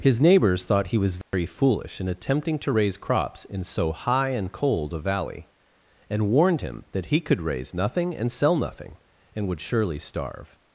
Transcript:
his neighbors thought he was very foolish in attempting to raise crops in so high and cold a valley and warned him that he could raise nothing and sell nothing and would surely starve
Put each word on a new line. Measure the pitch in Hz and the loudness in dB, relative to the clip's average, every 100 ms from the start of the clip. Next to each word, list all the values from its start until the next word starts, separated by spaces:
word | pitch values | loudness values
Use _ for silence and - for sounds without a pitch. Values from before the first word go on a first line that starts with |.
his | 139 117 | 4 6
neighbors | 156 190 107 92 | 6 6 6 2
thought | - 101 98 | 2 0 2
he | 110 | 2
was | 98 | 0
very | 87 - 95 | -2 -4 -2
foolish | 85 - 135 98 - - | -4 2 2 2 -4 -6
in | 92 | -4
attempting | 90 - 143 156 151 | -4 -2 -2 0 -2
to | - | 0
raise | 110 104 92 | 2 2 -2
crops | - 120 69 - | -2 -2 -2 -6
in | - 95 | -8 -8
so | 90 - 82 | -4 -2 -2
high | 80 - 127 135 | -2 -2 0 0
and | 127 92 | -2 -4
cold | - 143 95 76 | -2 0 0 -2
a | 80 | -4
valley | 92 98 73 50 - _ _ _ _ _ _ | -2 -2 -4 -8 -16 _ _ _ _ _ _
and | 107 104 | -2 2
warned | 123 185 165 | 4 4 2
him | 73 57 - | -4 -8 -6
that | 95 87 | -6 0
he | 156 | -2
could | - 113 | 2 0
raise | 80 65 65 | 0 -4 -4
nothing | 87 98 - 175 | -2 -2 -2 -4
and | 67 120 | -2 -4
sell | - 147 170 | 2 2 2
nothing | 87 - - - _ _ _ | -2 -6 -16 -18 _ _ _
and | 107 101 | -4 -2
would | 85 | -4
surely | - 117 101 76 | 0 0 0 -2
starve | - 85 65 50 73 _ _ | -6 -6 -6 -10 -18 _ _